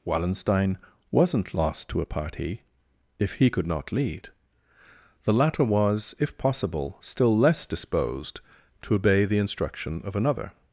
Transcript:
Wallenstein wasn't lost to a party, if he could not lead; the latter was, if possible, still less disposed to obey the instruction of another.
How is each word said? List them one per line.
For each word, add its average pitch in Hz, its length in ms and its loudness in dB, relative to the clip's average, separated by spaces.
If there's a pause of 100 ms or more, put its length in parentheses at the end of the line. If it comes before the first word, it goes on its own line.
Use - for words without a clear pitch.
Wallenstein 92 720 0 (340)
wasn't 131 420 2
lost - 360 -2
to 87 120 -2
a 78 60 -2
party, 76 580 -6 (560)
if 101 160 -2
he 127 140 4
could 85 180 -2
not 80 240 -4
lead; 104 380 -4 (920)
the 110 100 2
latter 143 320 2
was, 104 540 2
if - 180 -2
possible, 82 640 -2
still 113 360 2
less 143 280 4
disposed 67 760 -4 (400)
to - 140 0
obey 101 300 4
the 104 140 0
instruction - 680 -4
of 95 100 -8
another. 117 380 -2 (200)